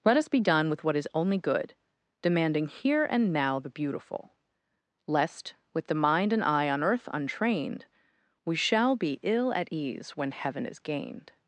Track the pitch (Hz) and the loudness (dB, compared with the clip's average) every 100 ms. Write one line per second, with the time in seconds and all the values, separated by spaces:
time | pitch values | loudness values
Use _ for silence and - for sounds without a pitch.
0 | 214 269 302 269 196 156 156 151 160 147 | 4 2 2 2 4 4 2 0 0 0
1 | 147 160 180 196 151 - - - _ _ | -2 -2 0 0 0 0 -2 -12 _ _
2 | _ _ 175 170 160 151 156 - 269 302 | _ _ 0 2 2 0 -2 -2 0 2
3 | 302 240 214 156 139 135 135 151 147 135 | 2 0 0 2 0 -2 -6 -6 -6 -6
4 | - - - _ _ _ _ _ _ _ | -8 -12 -12 _ _ _ _ _ _ _
5 | - 151 160 - - - _ 165 - 156 | -2 0 0 -4 -18 -18 _ -6 -2 0
6 | 151 160 208 214 - 151 147 143 160 247 | 2 2 2 2 2 2 2 0 0 -2
7 | - 147 143 - 226 196 139 - - _ | -4 -6 -6 -2 0 0 -2 -8 -14 _
8 | _ _ _ _ - 165 - 220 247 254 | _ _ _ _ -6 -2 2 2 2 0
9 | 156 135 - 226 254 180 175 160 139 - | -2 -2 -2 0 0 -2 -4 -4 -4 -6
10 | - - 139 - 139 131 123 - - 147 | -10 -6 -6 -4 -6 -6 -8 -8 -6 -6
11 | - - - _ | -6 -12 -18 _